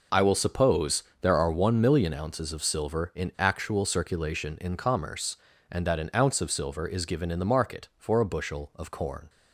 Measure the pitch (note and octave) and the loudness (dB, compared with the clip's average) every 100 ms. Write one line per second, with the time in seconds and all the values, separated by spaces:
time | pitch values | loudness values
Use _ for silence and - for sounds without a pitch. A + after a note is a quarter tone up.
0 | _ G2 G2 F#2+ - - C3 E2+ D2+ - | _ 4 4 4 0 4 4 4 0 -4
1 | - _ F#2 D#2+ E2 E2 G2+ A#2 A#2 D3 | -6 _ 2 4 4 2 2 4 4 4
2 | E2+ D2 D#2 - D#2 D#2 - D#2+ D2 D#2+ | 2 -2 -8 -8 -8 -4 -4 -2 -2 -4
3 | E2 D#2+ F2+ - F#2+ - - G#2 G2 F2+ | -4 -4 -6 0 0 0 -2 -2 0 -2
4 | E2 F2 D#2 E2+ D2+ D#2 F2+ F2+ B2 B2 | -2 -2 -2 -4 -6 -6 -6 -2 0 0
5 | D2 - - - _ _ _ F2 F2 D#2+ | -2 -6 -8 -8 _ _ _ -4 0 0
6 | D#2 A#2 C3+ - E2 - C#2+ D2 E2 F2+ | 0 2 2 2 -2 -2 -4 -4 -6 -4
7 | E2 E2 E2+ E2+ F#2+ B2+ A2+ F2 - _ | -4 -4 -2 0 2 2 0 -6 -16 _
8 | - A2+ G#2 D#2 - D2 D2 - D#2+ - | 0 2 2 -2 -4 -8 -10 -12 -14 -6
9 | D#2+ C#2+ - _ _ | -6 -6 -16 _ _